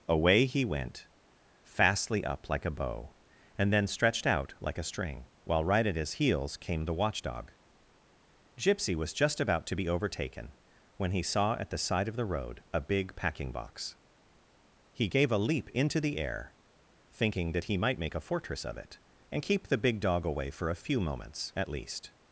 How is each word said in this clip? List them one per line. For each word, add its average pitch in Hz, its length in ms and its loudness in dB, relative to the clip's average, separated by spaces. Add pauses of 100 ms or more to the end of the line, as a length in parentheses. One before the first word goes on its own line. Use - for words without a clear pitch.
Away 87 380 6
he 131 200 2
went, 71 420 -4 (560)
fastly 101 600 2
up - 260 -4
like 73 160 0
a 85 60 0
bow, 62 420 -4 (440)
and 101 160 4
then 104 140 4
stretched - 380 0
out 98 360 0
like - 160 -4
a 85 60 -4
string, 80 420 -6 (180)
while 80 220 2
right 107 220 4
at 95 80 0
his 78 180 -2
heels 78 440 2
came 80 280 -2
the 82 80 0
watchdog. 80 580 -2 (1040)
Gypsy 147 380 2
was 80 180 -2
just 147 260 0
about 98 280 0
to - 80 -2
be 85 140 0
overtaken 73 640 -4 (440)
when 92 140 0
he 92 120 2
saw 107 320 2
at - 140 -6
the - 80 -4
side 95 300 0
of 110 80 -6
the 120 100 -2
road 67 380 -4 (100)
a 82 80 2
big 95 340 0
packing 71 360 -4
box. - 440 -10 (960)
He 113 160 -2
gave 135 240 4
a 113 60 4
leap 127 320 0
into 147 320 0
the 147 160 -2
air, 62 380 -6 (560)
thinking 92 420 0
that 87 120 0
he 104 120 0
might 110 240 0
make 80 140 -2
a 80 60 -2
fortress - 460 -4
of 57 120 -6
it, - 200 -16 (320)
and 147 120 -2
keep - 260 0
the 135 100 2
big 110 220 2
dog 87 260 2
away 71 240 -2
for 82 200 -4
a 87 60 -2
few - 240 -2
moments, 65 560 -4
at 95 120 -2
least. - 440 -8 (200)